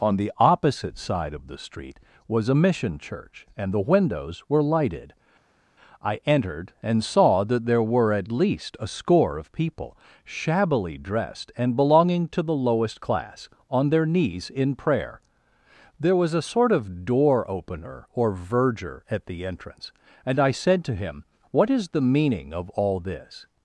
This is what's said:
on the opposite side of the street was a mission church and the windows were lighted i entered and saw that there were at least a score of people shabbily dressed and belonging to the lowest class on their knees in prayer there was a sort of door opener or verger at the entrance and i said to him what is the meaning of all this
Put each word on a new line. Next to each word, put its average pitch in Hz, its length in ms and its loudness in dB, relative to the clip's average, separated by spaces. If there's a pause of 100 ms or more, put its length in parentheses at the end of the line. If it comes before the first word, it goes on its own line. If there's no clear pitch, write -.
on 104 160 2
the 101 220 -2
opposite 139 580 2
side 82 360 -4
of 71 120 -12
the 67 140 -14
street - 400 -16 (280)
was 113 220 0
a 135 60 4
mission 143 420 2
church - 480 -16 (100)
and 98 160 -4
the 101 160 -2
windows 95 640 0
were 147 140 2
lighted 147 500 -2 (880)
i 107 220 -4
entered 98 480 0 (100)
and 113 220 0
saw 107 400 4
that 117 220 0
there 117 160 2
were 110 320 2
at 101 180 -4
least 160 480 -2
a 110 60 -6
score 120 500 2
of 78 160 -12
people - 460 -6 (260)
shabbily 147 720 0
dressed 95 600 -6
and 123 180 0
belonging 165 520 6
to 180 140 -2
the 156 120 -2
lowest 117 460 0
class - 500 -6 (180)
on 139 220 2
their 160 160 4
knees 147 420 0
in 135 280 -2
prayer 113 440 -2 (760)
there 180 180 2
was 170 160 2
a 165 100 0
sort 240 300 2
of 92 320 -2
door 127 460 4
opener 95 640 -10
or 117 180 2
verger 95 760 -2
at 104 160 -4
the 87 180 -8
entrance - 480 -12 (320)
and 131 140 -2
i 139 140 4
said 180 340 0
to 123 80 -4
him 80 300 -8 (260)
what 196 180 2
is 247 200 0
the 156 120 -2
meaning 127 540 0
of 90 160 -6
all 101 280 0
this - 460 -10 (200)